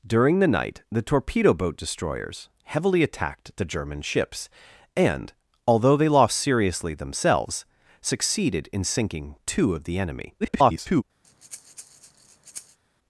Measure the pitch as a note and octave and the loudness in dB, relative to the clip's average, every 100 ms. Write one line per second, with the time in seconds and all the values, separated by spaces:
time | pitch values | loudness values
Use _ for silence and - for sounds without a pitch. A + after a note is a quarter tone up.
0 | F#2+ A2+ C3 F#3 F#3 F2+ G#1+ - _ A2+ | 2 4 4 4 4 2 -2 -10 _ -6
1 | - C#3+ - A#3 G3 F2 F2+ - E2+ - | 0 -2 0 2 2 2 -2 -4 -10 -6
2 | E2 B1+ G1+ - - _ - D3+ F#3+ F3+ | -6 -6 -8 -12 -20 _ -8 -2 0 2
3 | D3+ - D2 - - - E2+ E2 C#2+ D2 | 0 -2 -6 -6 -18 -8 -6 -6 -6 -8
4 | - C3 - - - - - - _ - | -4 -2 -2 -8 -14 -18 -20 -20 _ 0
5 | D#3+ C#2 G1+ _ _ _ - A2+ B2+ C#3+ | 0 0 -8 _ _ _ 2 4 4 4
6 | D#3 C#3+ A2+ - C#3+ B2 F#2+ E2+ E2+ D#2 | 4 6 4 2 0 2 2 0 -8 -8
7 | C3+ C3+ F3 E2+ A1 - - _ _ _ | -8 -2 2 2 0 -10 -12 _ _ _
8 | - A#2+ - - D#3+ E2+ C#2+ G2+ F2+ - | -6 -4 -2 0 0 -2 -4 -4 -2 -2
9 | G#2 D#2+ D2 - - - C3 E2 C#2+ F2+ | -2 -4 -12 -10 -6 0 0 0 -4 -4
10 | F2+ B1+ - _ G#3+ - C3 E2 - E3 | -4 -6 -12 _ -6 2 2 2 0 0
11 | - _ _ _ - - - - - - | 0 _ _ _ -20 -20 -20 -20 -20 -20
12 | - _ _ _ - - - _ _ _ | -20 _ _ _ -18 -18 -18 _ _ _